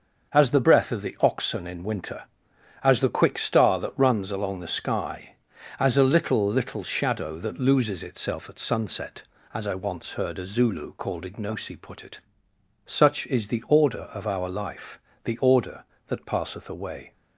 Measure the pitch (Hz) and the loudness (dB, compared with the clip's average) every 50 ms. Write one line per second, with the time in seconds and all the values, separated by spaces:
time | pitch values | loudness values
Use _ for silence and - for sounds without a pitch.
0 | _ _ _ _ _ _ - 147 147 117 135 139 113 160 156 117 - - 123 101 | _ _ _ _ _ _ 4 4 6 6 4 4 8 8 8 8 6 2 -6 -4
1 | 98 98 - _ - 123 - - - - - 101 85 87 90 85 90 104 110 95 | -4 -6 0 _ 2 2 2 0 -6 -4 -4 -4 -6 -6 -8 -6 -4 -4 -4 -4
2 | - - - - - _ _ _ _ _ _ _ _ _ _ - - 135 131 - | -4 -8 -10 -12 -12 _ _ _ _ _ _ _ _ _ _ 2 4 4 4 4
3 | 135 123 - - 180 175 - - - - - 160 131 110 92 90 95 - - - | 2 0 4 4 2 2 2 -4 -8 2 6 6 6 6 4 2 -2 -6 0 2
4 | 135 131 120 107 95 95 101 95 101 98 98 90 90 85 - - - 135 117 104 | 4 4 4 2 -2 -4 -4 -4 -2 -2 -4 -4 -6 -6 -6 -6 -4 -2 -2 -2
5 | 82 76 78 - - - _ _ _ _ _ - - - - - 131 135 123 139 | -2 -6 -8 -12 -14 -20 _ _ _ _ _ -20 -20 -20 -4 0 0 2 4 4
6 | 135 131 143 165 - - 135 113 101 101 110 131 - - - 110 92 - - - | 4 6 4 2 2 2 0 2 2 2 0 0 -2 -2 -8 -8 -6 -6 -4 -2
7 | 143 131 120 110 82 78 80 82 92 110 87 - 127 131 139 135 120 107 98 82 | 0 0 0 -2 -4 -6 -6 -6 -6 -6 -4 0 2 4 4 4 2 0 -4 -6
8 | 87 90 - - - - 87 80 - - 92 - - - 120 113 110 98 - - | -8 -12 -10 -6 -6 -4 -4 -6 -8 -14 -12 -10 -2 -2 0 0 0 -4 -6 -8
9 | - - _ - - _ _ _ _ _ - 110 104 104 92 95 92 101 87 80 | -8 -10 _ -18 -20 _ _ _ _ _ -8 -6 -4 -4 -4 -2 -4 -4 -4 -4
10 | - - - - 98 87 82 90 92 95 104 117 123 117 98 78 73 73 - - | -10 -10 -6 -4 -4 -4 -4 -6 -8 -4 0 2 2 2 0 -4 -8 -10 -10 -8
11 | - 107 90 85 87 92 98 117 104 101 110 104 - - 90 - - - 101 - | -6 -6 -6 -6 -8 -10 -8 -8 -6 -6 -6 -6 -8 -10 -12 -14 -12 -16 -16 -16
12 | - - - - _ _ _ _ _ _ _ _ _ _ _ _ _ - - - | -14 -18 -18 -20 _ _ _ _ _ _ _ _ _ _ _ _ _ -10 2 4
13 | 156 143 - - - - 147 120 107 101 123 110 - - 151 156 151 135 - - | 4 4 4 0 -4 -2 -2 -2 0 -2 -4 -6 2 2 4 4 4 2 0 -4
14 | 87 - - 104 95 107 98 92 90 92 92 104 101 80 - - - - - - | -10 -10 -10 -6 -4 -4 -2 -2 -4 -4 -4 -4 -6 -6 -8 -10 -16 -18 -18 -20
15 | _ _ _ _ _ - 113 - 135 127 131 127 - - 73 - - _ _ _ | _ _ _ _ _ -6 -4 0 2 4 4 4 2 -2 -12 -14 -18 _ _ _
16 | _ _ 127 - _ - - 95 82 - - 90 - - 92 87 95 92 78 71 | _ _ -8 -8 _ -4 -4 -2 -2 -4 -10 -12 -10 -10 -10 -8 -8 -8 -8 -10
17 | - - _ _ _ _ _ | -14 -18 _ _ _ _ _